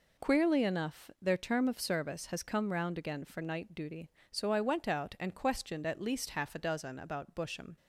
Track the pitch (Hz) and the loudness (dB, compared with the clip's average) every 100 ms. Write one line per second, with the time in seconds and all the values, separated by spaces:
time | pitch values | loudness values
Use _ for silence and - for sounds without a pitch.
0 | _ _ - 285 330 294 214 180 156 - | _ _ 4 6 8 6 4 2 0 -6
1 | - - 185 185 - 240 254 240 - 170 | -20 -2 2 2 2 2 2 0 0 0
2 | 147 165 - 175 - 214 214 175 175 170 | 0 -6 -4 -6 0 0 2 0 0 -2
3 | 156 147 139 - 160 160 - 170 151 165 | -4 -6 -6 -6 -4 -4 -4 -8 -8 -8
4 | 165 _ _ - 208 214 220 320 214 151 | -12 _ _ -2 2 4 4 0 0 -2
5 | 143 - 185 - 262 254 - 156 160 - | -2 -4 -6 0 0 0 -4 -2 -2 -2
6 | 208 262 - - 143 165 165 160 135 131 | -2 -2 -2 -2 -4 -2 -2 -2 -4 -8
7 | 156 143 - - 160 - - 165 | -6 -6 -6 -4 -4 -6 -10 -14